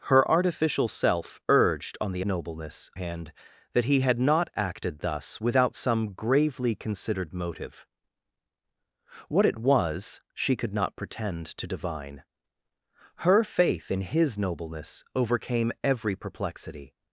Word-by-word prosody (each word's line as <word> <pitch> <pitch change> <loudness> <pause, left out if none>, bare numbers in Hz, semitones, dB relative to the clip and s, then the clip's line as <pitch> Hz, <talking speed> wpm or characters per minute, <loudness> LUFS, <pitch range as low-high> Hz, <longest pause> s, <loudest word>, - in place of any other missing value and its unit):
Her 135 -1 +6
artificial 160 -6 +3
self 85 -5 +1
urged, - - +4
on 105 - -1
the 90 0 -3
nobleness 85 -5 -5
hand, 85 -3 -7 0.4
that 120 -1 +2
he 140 0 +4
had 125 -2 +3
not 150 +7 +3
acted 90 -6 -3
thus - - -3
without 125 +2 +3
some 115 -4 0
gravely 125 +2 +1
considered 95 -4 -3
motive. 85 -2 -7 1.4
What - - +4
it - - +1
was 110 - +1
she - - +1
could - - -4
not - - -1
pretend 90 -7 -6
to - - -6
divine; 70 -5 -7 0.9
her 195 +6 +6
faith 180 -4 +1
in 95 - 0
his 125 - +1
nobleness 85 -5 -5
overcame 120 -1 +1
every 110 -8 +1
perplexity. 70 -5 -7
110 Hz, 125 wpm, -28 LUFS, 85-130 Hz, 1.4 s, Her